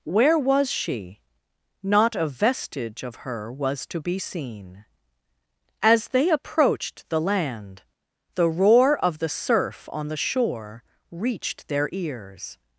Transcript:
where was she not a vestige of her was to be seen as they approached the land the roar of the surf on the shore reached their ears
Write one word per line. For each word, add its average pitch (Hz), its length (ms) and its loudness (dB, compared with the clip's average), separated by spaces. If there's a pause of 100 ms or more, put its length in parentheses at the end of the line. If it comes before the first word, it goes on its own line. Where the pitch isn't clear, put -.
where 262 360 4
was 269 320 2
she 104 480 -6 (640)
not 208 320 2
a 165 120 0
vestige 131 760 -2
of 123 140 -8
her 113 340 -6
was 139 360 -4
to 170 120 -4
be 175 180 -4
seen 107 680 -10 (1000)
as 220 240 4
they 277 220 2
approached - 800 0
the 160 100 2
land 131 640 -2 (520)
the 170 140 4
roar 226 480 6
of 165 220 0
the 160 100 -2
surf - 640 -2
on 151 160 -4
the 151 100 -4
shore 120 680 -2 (280)
reached 196 560 -6
their 143 220 0
ears 120 680 -8 (180)